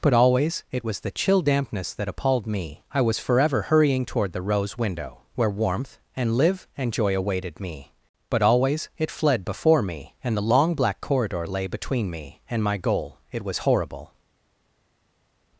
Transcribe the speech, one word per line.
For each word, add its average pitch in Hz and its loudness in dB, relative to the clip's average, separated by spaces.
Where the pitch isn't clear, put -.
But 131 4
always 127 4
it 127 -6
was 113 -4
the 101 -4
chill 190 2
dampness 139 -2
that 101 -4
appalled 120 -2
me. 90 -4
I 139 0
was 113 0
forever 131 2
hurrying 139 2
toward 101 -2
the 90 -4
rose 101 0
window, 82 -4
where 110 2
warmth 101 -2
and 117 0
live 180 2
and 123 -4
joy 101 2
awaited 95 -2
me; 80 -10
but 110 0
always 123 2
it 156 -4
fled 127 0
before 131 2
me, 82 -6
and 117 0
the 107 0
long 156 4
black 113 -2
corridor 101 -2
lay 95 -4
between 113 -4
me 78 -10
and 113 -2
my 101 0
goal. 92 -2
It 113 -6
was 95 -4
horrible." 82 0